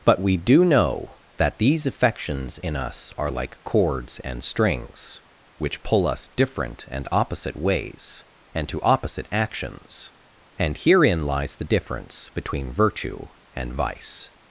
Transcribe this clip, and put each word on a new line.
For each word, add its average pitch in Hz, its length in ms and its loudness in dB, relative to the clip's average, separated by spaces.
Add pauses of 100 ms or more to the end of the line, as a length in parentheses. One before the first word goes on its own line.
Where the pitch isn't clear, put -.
But 110 180 4
we 95 160 4
do 123 280 6
know, 98 520 2 (200)
that 76 220 0
these 147 280 2
affections 78 720 -2
in 80 160 -4
us - 420 -6
are 73 140 -2
like 64 320 -8
cords 73 560 0
and 60 240 -6
strings, - 800 -2 (360)
which - 260 -4
pull 95 240 4
us 64 200 -2
different 64 640 -2
and 67 220 -6
opposite - 440 0
ways, - 720 -2 (280)
and 76 160 -2
to 95 120 -4
opposite - 500 0
actions; - 800 -4 (460)
and 78 200 -2
herein 143 460 4
lies 71 320 -2
the - 100 -8
difference - 640 -2
between 67 420 -6
virtue 73 580 -2 (260)
and 64 180 -6
vice. - 580 -4 (180)